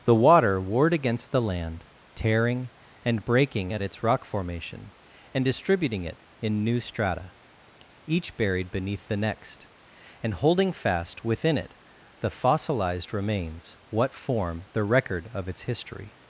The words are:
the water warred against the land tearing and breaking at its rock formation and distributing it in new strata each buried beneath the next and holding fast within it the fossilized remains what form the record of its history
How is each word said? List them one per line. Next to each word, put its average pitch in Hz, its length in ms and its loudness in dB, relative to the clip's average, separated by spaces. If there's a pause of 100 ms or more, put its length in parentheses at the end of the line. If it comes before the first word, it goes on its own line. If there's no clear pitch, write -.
the 117 100 8
water 117 440 6
warred 120 360 2
against 127 360 -2
the 131 100 2
land 85 420 -4 (320)
tearing 120 540 0 (360)
and 117 200 0
breaking 117 480 2
at 98 100 -4
its - 200 -6
rock 117 220 2
formation 92 680 -8 (420)
and 131 100 0
distributing 131 600 0
it 80 140 -8 (220)
in 107 240 0
new 117 160 2
strata 92 520 -4 (760)
each 170 300 -2
buried 92 340 0
beneath 98 380 -4
the 104 100 -2
next - 480 -4 (560)
and 110 120 -2
holding 175 380 2
fast 90 520 -2
within 117 340 0
it - 180 -8 (440)
the 107 100 -2
fossilized 113 840 0
remains 98 600 -4 (120)
what 117 260 0
form 90 600 -4
the 107 120 0
record 101 500 0
of 95 140 -4
its - 160 -10
history - 520 -10 (140)